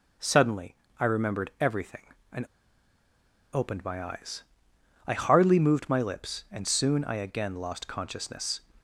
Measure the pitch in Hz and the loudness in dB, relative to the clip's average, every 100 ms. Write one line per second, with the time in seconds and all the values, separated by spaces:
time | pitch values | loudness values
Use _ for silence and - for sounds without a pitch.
0 | _ _ - 147 120 101 87 _ _ - | _ _ 4 4 4 0 -8 _ _ -2
1 | 120 110 110 98 95 _ 139 107 87 - | 0 2 0 -2 -4 _ -2 -2 -8 -14
2 | _ - _ 139 120 _ _ _ _ _ | _ -20 _ -10 -10 _ _ _ _ _
3 | _ _ _ _ _ 139 120 98 92 92 | _ _ _ _ _ -4 -2 -4 -6 -6
4 | 87 - - - _ _ _ _ _ _ | -8 -10 -10 -14 _ _ _ _ _ _
5 | - - - 156 185 180 151 147 - 131 | -6 -4 6 6 8 6 6 2 2 0
6 | 110 92 - - - 98 98 - 135 147 | 0 -6 -8 -12 -10 -8 -2 0 2 0
7 | 143 110 98 110 104 90 90 90 - - | -2 -4 -4 -4 -4 -4 -6 -8 -8 -8
8 | 90 - - - - - _ - | -8 -8 -10 -8 -6 -8 _ -20